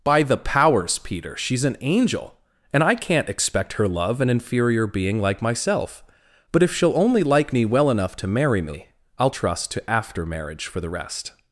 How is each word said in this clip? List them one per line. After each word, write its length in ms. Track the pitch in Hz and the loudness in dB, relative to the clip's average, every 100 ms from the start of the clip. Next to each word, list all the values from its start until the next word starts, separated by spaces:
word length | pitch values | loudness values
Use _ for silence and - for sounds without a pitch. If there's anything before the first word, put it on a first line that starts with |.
"By 200 | 143 151 | 4 2
the 140 | 143 113 | 4 0
powers, 600 | - 139 156 120 85 - | 0 4 4 4 0 -6
Peter, 360 | - 87 - | -6 -8 -8
she's 280 | - - 127 | -10 -4 0
an 140 | 135 - | 0 -2
angel, 560 | 135 202 254 - - _ _ _ _ | 0 2 2 -2 -8 _ _ _ _
and 100 | 143 | 2
I 120 | 160 | 2
can't 340 | 233 - 220 - | 0 0 0 0
expect 440 | - - 98 95 | -4 -2 -2 -2
her 140 | - 104 | -2 0
love 340 | 85 90 127 | 0 -2 0
an 80 | 127 | 2
inferior 580 | 123 - 120 120 113 110 | 0 0 0 2 2 0
being 340 | 98 95 107 | -2 -2 0
like 200 | 98 101 | 0 0
myself; 640 | 113 117 - 208 - - - _ _ _ _ | -2 -2 -2 -2 -4 -12 -20 _ _ _ _
but 120 | 165 | 2
if 100 | 175 | 2
she'll 240 | - 170 143 | 4 2 4
only 260 | 220 240 | 2 2
like 300 | 156 143 151 | 4 2 2
me 140 | 123 110 | 0 2
well 240 | 127 147 | 2 2
enough 260 | 110 92 - | 2 -2 -4
to 100 | 95 | -4
marry 340 | 110 147 104 | 0 0 0
me, 260 | 78 71 - _ _ - | -2 -10 -16 _ _ -2
I'll 120 | 135 | -2
trust 440 | - 95 85 - | 0 -4 -4 -6
to 180 | - - | -8 -2
after 360 | 110 - - 82 | -4 -2 -8 -6
marriage 420 | 80 76 78 - | -8 -10 -12 -10
for 120 | 95 | -8
the 100 | 82 | -6
rest." 420 | 85 - - - _ _ | -8 -10 -12 -14 _ _